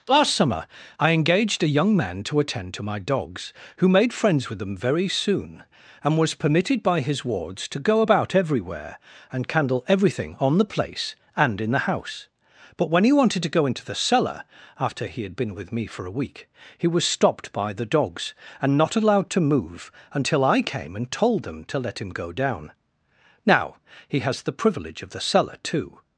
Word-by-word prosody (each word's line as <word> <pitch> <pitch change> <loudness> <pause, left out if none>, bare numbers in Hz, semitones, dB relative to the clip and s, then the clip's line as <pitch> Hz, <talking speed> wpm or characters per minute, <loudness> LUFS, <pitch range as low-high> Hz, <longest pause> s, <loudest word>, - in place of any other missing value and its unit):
Last 285 +1 +6
summer, - - +1 0.3
I 155 +2 +5
engaged 175 +7 +3
a 150 -4 +2
young 205 +7 +4
man 100 - -2
to 150 +6 0
attend 120 -11 -3
to - - -8
my 105 0 -5
dogs, 95 - -5 0.2
who 185 - +4
made 195 +6 +5
friends 170 - +1
with 115 - -8
them 100 -1 -7
very 140 - 0
soon, 180 - -2 0.4
and 145 +2 +2
was 160 -1 +2
permitted 175 - +1
by 180 -5 +2
his 140 -2 -3
wards 110 -5 -5
to 140 - -7
go 215 +9 +3
about 220 -4 +3
everywhere, 135 - -1 0.3
and 130 -1 -6
candle 130 -6 +1
everything 195 -1 +2
on 135 +4 +3
the 220 - +5
place 440 - -4 0.2
and 110 -4 +2
in 110 +1 -2
the 140 +1 +1
house; - - -5 0.5
but 175 -2 0
when 175 +3 +4
he 240 - +6
wanted 225 -11 +4
to 170 - -3
go 165 -3 +4
into 125 -4 -3
the - - -9
cellar, - - +1 0.3
after - - -3
he - - -8
had 90 -4 -11
been 105 -1 -4
with 95 0 -12
me 115 -1 -3
for 95 - -11
a 90 - -10
week, - - -7 0.3
he - - 0
was 170 -1 +1
stopped - - +2
by 105 +1 -4
the 115 +4 -6
dogs, 105 - -1 0.3
and 140 +1 +3
not 155 +7 +3
allowed 210 -3 +3
to 195 - +1
move 130 - -1 0.2
until 140 0 +1
I 195 - +5
came 95 - -7
and 120 +4 -7
told 215 -2 +1
them 80 0 -12
to 140 - -4
let 120 -2 -6
him 110 - -8
go 85 -1 -7
down. 115 - -4 0.7
Now - - +4 0.3
he - - -1
has - - -3
the - - -5
privilege - - -2
of - - -13
the - - -10
cellar, - - +2
too. - - -5
150 Hz, 200 wpm, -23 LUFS, 115-190 Hz, 0.7 s, Last